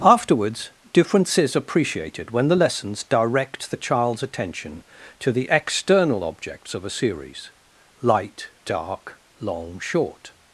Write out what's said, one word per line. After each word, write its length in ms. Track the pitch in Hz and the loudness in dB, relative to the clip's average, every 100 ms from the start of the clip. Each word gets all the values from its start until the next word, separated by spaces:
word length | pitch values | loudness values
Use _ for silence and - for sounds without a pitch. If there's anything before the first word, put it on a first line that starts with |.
Afterwards 680 | 185 233 - 139 104 113 - _ - | 8 6 6 2 2 -4 -12 _ 2
difference 440 | 175 165 202 175 - | 2 4 2 4 2
is 180 | 147 | 2
appreciated 760 | 151 - 175 143 101 80 - 82 | 0 0 0 0 -4 -8 -10 -4
when 160 | 117 143 | 0 2
the 80 | |
lessons 500 | 180 160 - 101 104 | 4 2 0 -8 -10
direct 680 | - 120 117 131 135 - - | 0 2 2 0 -2 -10 -10
the 60 | |
child's 480 | - - 127 120 113 | -8 -2 0 0 -2
attention 640 | 131 - 95 - 78 78 - - - - | -6 -6 -6 -8 -12 -14 -18 -20 -20 -4
to 140 | - | 0
the 160 | 120 131 | 0 0
external 720 | 156 - - - 196 170 107 | 0 0 -4 4 4 4 0
objects 500 | 85 80 - 71 - | -4 -8 -14 -14 -10
of 120 | 98 | -10
a 40 | 95 | -8
series: 640 | - 123 82 65 67 - _ _ _ _ _ | -2 -2 -2 -10 -16 -18 _ _ _ _ _
light, 500 | 120 107 - - - _ | 2 2 0 -12 -18 _
dark, 540 | - 92 82 95 - - _ _ | -6 -6 -4 -10 -12 -20 _ _
long, 400 | 104 85 85 90 | -8 -8 -10 -12
short. 540 | - 170 113 - - _ _ | -4 -2 -2 -6 -20 _ _